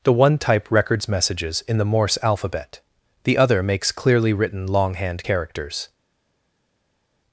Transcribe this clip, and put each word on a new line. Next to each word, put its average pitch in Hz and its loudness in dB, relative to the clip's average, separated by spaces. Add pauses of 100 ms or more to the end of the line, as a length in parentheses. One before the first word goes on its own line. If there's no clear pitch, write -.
The 131 4
one 139 4
type 110 0
records 110 2
messages 87 -4
in 113 -2
the 104 0
Morse 107 0
alphabet, 98 -4 (440)
the 131 0
other 123 4
makes 98 -2
clearly 117 2
written 98 -2
longhand 95 -2
characters. 82 -6 (1400)